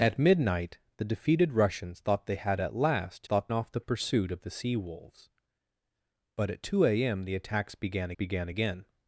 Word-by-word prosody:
At 115 -1 +4
midnight 135 - +4 0.2
the 110 - -3
defeated 155 +8 +3
Russians 95 -5 +1
thought 100 -1 0
they 100 -2 -3
had 100 -1 0
at 95 - -2
last 120 - 0
thought 100 -1 0
off 115 0 -2
the 120 - -2
pursuit 115 -4 0
of 90 -1 -6
the 90 - -9
sea 125 +5 -3
wolves. 85 -6 -9 1.0
But 105 -1 -1
at - - -11
two 200 -3 +3
A 115 -2 +4
M 100 -7 -1
the 95 0 -5
attacks 105 +2 -3
began 95 -3 -4
began 90 -1 -4
again. 95 0 -2
105 Hz, 185 wpm, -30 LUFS, 95-115 Hz, 1.0 s, At